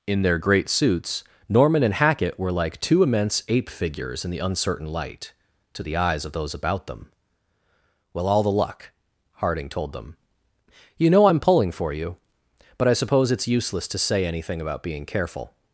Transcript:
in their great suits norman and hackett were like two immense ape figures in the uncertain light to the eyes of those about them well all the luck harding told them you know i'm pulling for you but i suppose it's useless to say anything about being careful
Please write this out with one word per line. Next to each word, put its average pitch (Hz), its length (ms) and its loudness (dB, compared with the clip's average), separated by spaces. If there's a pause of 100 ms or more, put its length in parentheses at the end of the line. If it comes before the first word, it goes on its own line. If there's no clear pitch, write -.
in 98 160 0
their 87 160 2
great 95 280 4
suits - 560 0 (240)
norman 143 360 4
and 104 100 2
hackett 147 460 0
were 92 120 -2
like 85 280 -2
two 180 240 4
immense 107 440 0
ape 120 220 -2
figures 65 540 -6
in 87 80 -6
the 85 80 -6
uncertain 90 480 -4
light 78 460 -8 (400)
to - 100 -10
the 76 140 -4
eyes 85 280 0
of 76 60 -10
those 76 220 -6
about 80 340 -4
them 58 240 -14 (1000)
well 87 120 -4
all 101 160 4
the 104 80 2
luck - 420 -2 (420)
harding 80 340 -4
told 73 240 -6
them 62 240 -14 (840)
you 160 120 4
know 196 180 6
i'm 170 140 4
pulling 123 320 4
for 78 200 -4
you 82 260 -6 (600)
but 123 100 2
i 123 60 6
suppose 131 360 2
it's - 180 -2
useless 120 400 -2
to - 100 -6
say 95 260 0
anything 82 380 -4
about 76 220 -6
being 76 200 -6
careful 95 500 -6 (200)